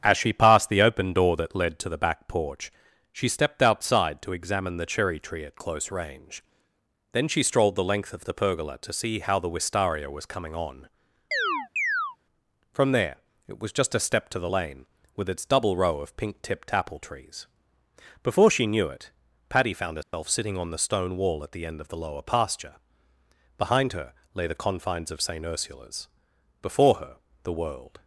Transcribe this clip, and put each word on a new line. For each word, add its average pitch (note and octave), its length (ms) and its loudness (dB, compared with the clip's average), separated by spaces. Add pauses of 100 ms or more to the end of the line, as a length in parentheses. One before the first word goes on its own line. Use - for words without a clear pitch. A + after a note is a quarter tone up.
As G#2 140 6
she A2 160 0
passed A2 360 8
the G2 120 6
open G2+ 320 4
door F2+ 220 4
that E2 200 -4
led F2 240 0
to - 100 -8
the E2 80 -6
back E2 300 -2
porch, D2 440 -6 (420)
she - 140 -4
stepped - 340 0
outside G#2 600 4
to F#2+ 120 -8
examine F2+ 440 -4
the E2+ 80 -4
cherry F2+ 340 -2
tree D#2 260 -10
at C#2+ 100 -18
close - 360 -6
range; C#2+ 520 -10 (680)
then C3+ 160 0
she D3+ 160 0
strolled G#2 320 4
the F#2+ 80 0
length G2+ 300 -2
of F#2+ 100 -14
the - 100 -8
pergola D#2+ 460 -2
to - 140 -10
see A2 260 -4
how G2 220 0
the F2 80 -4
wistaria E2 600 -2
was C#2+ 160 -12
coming D#2+ 300 -10
on; C#2 320 -10 (1900)
from C3+ 200 0
there, F#2 260 0 (280)
it G2+ 140 -14
was G#2+ 140 -8
just - 200 0
a A2 60 0
step - 300 0
to F#2+ 100 -8
the F2 80 -4
lane, E2 400 -4 (300)
with F#2 160 -4
its - 160 -8
double A#2 280 4
row F2 240 2
of - 160 -12
pink - 280 -8
tipped - 320 -6
apple - 240 -2
trees. - 480 -18 (720)
Before G3 300 6
she A2+ 160 2
knew G#2 220 2
it, - 200 -14 (400)
Patty B2+ 240 2
found E2 240 -6
herself D#2 320 -8
sitting G#2 300 -2
on E2+ 100 -4
the E2 160 -4
stone F#2 320 -2
wall F2 260 0
at - 100 -14
the E2 120 -8
end D#2 160 -10
of D#2 60 -14
the E2+ 100 -10
lower D2+ 240 -8
pasture. - 540 -2 (840)
Behind B2+ 360 2
her C#2 200 -10 (220)
lay F2+ 100 -2
the D#2+ 160 -4
confines F2 500 -4
of - 120 -4
Saint D#2+ 220 -6
Ursula's. D2 640 -8 (540)
Before C3+ 340 6
her - 220 -12 (280)
the F2+ 80 -4
World. D2 540 -6